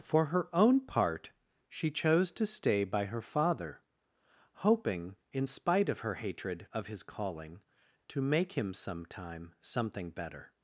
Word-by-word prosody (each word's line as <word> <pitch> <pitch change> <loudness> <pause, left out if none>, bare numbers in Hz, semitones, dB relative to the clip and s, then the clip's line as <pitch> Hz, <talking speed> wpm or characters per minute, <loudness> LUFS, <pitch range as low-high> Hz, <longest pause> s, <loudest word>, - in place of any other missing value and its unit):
For 155 +1 +4
her 180 +3 +1
own 220 +10 +8
part 265 - 0 0.4
she 160 -3 -2
chose 160 +4 +4
to 220 - 0
stay 155 - +2
by 100 +1 0
her 115 +3 -5
father, 150 - 0 0.7
hoping, 100 - +2 0.2
in 135 0 -1
spite 175 +8 +2
of - - -2
her 110 -4 -3
hatred 95 -4 -6
of 110 -3 -4
his 105 -6 -8
calling, 85 -4 -7 0.5
to 140 - -3
make 160 +8 +2
him 95 -3 -2
sometime 85 -1 -8
something 105 -7 -4
better. - - -10
115 Hz, 145 wpm, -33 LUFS, -, 0.7 s, own